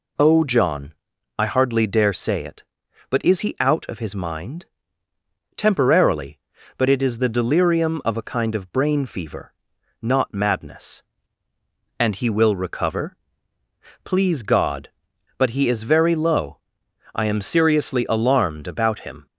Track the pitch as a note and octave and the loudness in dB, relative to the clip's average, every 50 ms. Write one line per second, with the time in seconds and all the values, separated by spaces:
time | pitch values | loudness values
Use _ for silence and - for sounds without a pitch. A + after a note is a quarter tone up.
0 | _ _ _ - D3 D#3 D#3+ D#3+ D#3+ B2+ A#2+ A#2+ G2 E2 D2 C#2+ C#2 D2 - _ | _ _ _ 2 4 4 6 4 2 2 2 2 2 2 -2 -6 -8 -12 -16 _
1 | _ _ _ _ _ _ _ - A2 G#2 - C3 C3 B2+ A#2 A2+ A2+ G2+ F#2+ A2 | _ _ _ _ _ _ _ -4 -4 0 2 0 0 2 2 0 0 2 2 2
2 | G#2+ G#2 F#2+ - - - G#2 E2+ D2 D2 - - _ _ _ _ _ _ _ _ | 2 2 0 -2 -4 -2 -4 -4 -6 -8 -14 -16 _ _ _ _ _ _ _ _
3 | _ _ - - - E3+ F#3+ - - G#3 - _ C3 C3 D3+ - - - G#2+ - | _ _ -2 0 2 2 2 2 0 -6 -4 _ 2 2 2 0 -2 -10 -8 -6
4 | A2+ G2 - G2 F2+ E2 D#2+ D#2 E2+ G#2+ D3 F3 - _ _ _ _ _ _ _ | -6 -6 -4 -4 -4 -4 -4 -6 -8 -8 -10 -12 -14 _ _ _ _ _ _ _
5 | _ _ _ _ _ _ _ _ _ _ _ - - G#3+ G3 - C3 B2+ D3+ F#3 | _ _ _ _ _ _ _ _ _ _ _ 0 0 0 2 4 4 4 6 6
6 | E3 A2 E2+ D2+ C#2 C#2+ D2+ _ _ _ _ _ - - _ - C3 B2+ C#3 B2+ | 4 4 2 0 -4 -10 -14 _ _ _ _ _ -20 -20 _ 0 2 2 4 2
7 | C3+ C3 A#2+ A2+ B2+ B2 A2 A#2+ A#2 A#2 C#3+ F3 F#3 F3 E3+ E3 E3 D#3+ E3 E3 | 2 -2 0 0 -2 0 0 0 0 2 2 2 4 2 2 2 0 0 -2 -2
8 | - A#2 G#2+ A2+ - - - A#2+ A2+ A2+ G#2+ G#2 F#2 _ - B2+ C#3+ D3+ D3+ D3 | -2 -2 -4 -4 -8 -4 -4 -2 -2 -2 -2 -4 -6 _ -2 0 0 2 0 -2
9 | C#3 - - F#2+ E2 D2 - D2 - - _ _ _ _ _ _ _ _ _ _ | -2 -4 -6 -8 -8 -8 -10 -12 -14 -14 _ _ _ _ _ _ _ _ _ _
10 | - A2+ C3 C3+ - _ - G2 G2+ G#2 G2 F2+ - D2 - - - - - - | -2 0 0 0 0 _ -2 -2 0 0 0 -2 -4 -16 -14 -14 -12 -12 -12 -12
11 | _ _ _ _ _ _ _ _ _ _ _ _ _ _ _ _ _ _ _ _ | _ _ _ _ _ _ _ _ _ _ _ _ _ _ _ _ _ _ _ _
12 | A#2+ A2 G2+ - B2 A#2 G#2 G#2+ A2+ A2 G2+ F2+ F#2 F2 - - F#2 D#2+ D#2+ F#2+ | -2 -2 -2 -2 -2 -2 2 2 2 2 2 0 -4 -6 -4 -4 -4 -2 -2 -4
13 | D3 F3+ _ _ _ _ _ _ _ _ _ _ _ _ _ _ _ - - _ | -6 -6 _ _ _ _ _ _ _ _ _ _ _ _ _ _ _ -20 -20 _
14 | _ - F#3 F#3+ G3 F#3 E3+ C3 A2 - A#2+ G2 E2+ D2 C#2+ C#2 C#2 - _ _ | _ -2 0 0 2 0 0 -2 0 0 2 2 2 0 -2 -6 -10 -16 _ _
15 | _ _ _ _ _ _ _ _ C3 B2 A2+ C3+ C#3 A#2+ B2 G#2+ A2 A2+ D3+ D#3+ | _ _ _ _ _ _ _ _ -2 0 0 0 0 0 0 -2 0 0 2 2
16 | E3 E3+ E3+ D#3 D#3 E3 D#3 G#2 D2+ C#2+ - _ _ _ _ _ _ _ _ _ | 4 2 0 0 0 0 0 0 -2 -4 -12 _ _ _ _ _ _ _ _ _
17 | _ - - - A2 G#2+ G#2+ G#2+ G2 - - E3+ D#3+ D#3+ D3+ D3+ C3+ - - B2+ | _ -10 -6 -4 -2 0 -2 -2 -2 -2 0 2 2 2 2 0 0 0 -2 -2
18 | A#2 - A2 A2 A2+ B2 C#3 B2+ G2+ E2 D#2 D2+ D2 F2+ E2+ - A2+ A2+ G#2+ - | 0 0 0 0 2 2 2 2 2 0 -4 -6 -10 -8 -4 -2 -2 -2 -2 -4
19 | - C#2+ C2+ D2 - _ _ | -10 -14 -14 -16 -20 _ _